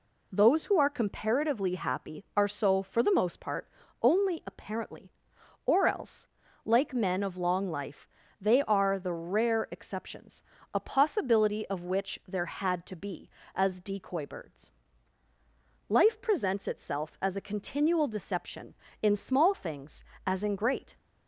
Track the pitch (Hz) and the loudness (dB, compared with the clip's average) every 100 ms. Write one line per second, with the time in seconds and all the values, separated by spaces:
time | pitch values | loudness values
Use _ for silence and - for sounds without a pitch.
0 | _ _ _ 185 214 311 - 392 285 - | _ _ _ 6 6 6 2 2 2 0
1 | 214 - 214 254 302 226 190 180 156 131 | -4 -2 -2 0 0 -2 -2 -2 -2 -4
2 | - 156 - - 202 - 208 190 185 233 | -6 -12 -4 0 0 2 2 2 0 0
3 | 269 339 180 - - 143 - _ - _ | 2 2 2 -4 -8 -8 -8 _ -20 _
4 | 240 359 392 330 - - - 220 214 156 | 2 4 0 -2 -8 -14 -8 -6 -6 -12
5 | 185 _ _ _ - _ - 359 311 - | -18 _ _ _ -20 _ 2 4 2 0
6 | - - - _ _ _ - 233 294 254 | -8 -12 -14 _ _ _ 2 2 2 0
7 | 196 185 202 180 175 185 196 151 131 - | 0 0 -2 -2 0 0 0 -4 -6 -12
8 | - _ _ _ 202 254 - 202 196 196 | -20 _ _ _ 2 2 4 2 2 0
9 | 180 170 170 202 233 226 - - - 185 | -2 -4 -2 0 2 0 -2 -8 -6 -8
10 | - - - - _ - - 196 - - | -8 -16 -14 -16 _ -20 -6 -6 -2 2
11 | 294 - 269 220 214 208 - 185 175 190 | 2 0 2 2 4 0 -4 -6 -2 -2
12 | - - - 180 175 - 190 180 - 175 | -2 -12 -6 -6 -4 -4 -2 -2 -6 -8
13 | 202 180 175 _ - - 190 185 196 196 | -8 -10 -14 _ -12 -2 0 0 -6 -8
14 | - 175 143 131 - - - _ _ _ | -6 -6 -6 -10 -14 -20 -20 _ _ _
15 | _ _ _ _ _ _ _ _ _ 220 | _ _ _ _ _ _ _ _ _ 4
16 | 415 - - 370 196 196 - 156 - 147 | 4 2 -2 0 0 -2 -4 -6 -4 -4
17 | 151 _ 190 190 - 202 - 285 302 339 | -4 _ -4 -4 -6 -6 -4 0 2 2
18 | 285 214 - 180 - - 113 - - - | 0 -2 -4 -6 -6 -12 -14 -18 -20 -2
19 | 214 208 - 262 349 392 175 147 143 - | 0 0 0 2 2 0 -6 -8 -8 -10
20 | - - - 185 208 190 233 269 - - | -12 -8 -4 -2 -2 0 -2 -2 -8 -20
21 | _ _ | _ _